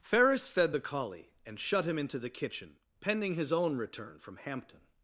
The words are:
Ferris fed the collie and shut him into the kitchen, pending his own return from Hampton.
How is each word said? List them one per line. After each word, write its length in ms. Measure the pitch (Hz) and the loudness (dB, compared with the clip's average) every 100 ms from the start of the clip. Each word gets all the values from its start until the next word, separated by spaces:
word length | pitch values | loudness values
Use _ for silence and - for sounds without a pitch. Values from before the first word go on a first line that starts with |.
Ferris 480 | - 220 254 269 - | 4 6 6 6 2
fed 240 | 185 165 | 4 4
the 80 | 147 | 2
collie 540 | - 143 117 87 - _ | -2 -4 -4 -8 -16 _
and 140 | - 107 | -14 -6
shut 260 | - 196 | 0 2
him 140 | 170 156 | 2 -2
into 180 | 139 131 | -4 -4
the 120 | 123 | -6
kitchen, 480 | - 135 - 85 71 _ _ | -6 -6 -6 -14 -20 _ _
pending 340 | 196 220 196 | -4 -2 -2
his 160 | 170 139 | -2 0
own 240 | 165 175 | 2 2
return 420 | 135 107 - 92 78 | 0 -4 -8 -12 -16
from 200 | - 92 | -18 -14
Hampton. 420 | 143 135 - - _ _ | -10 -10 -12 -20 _ _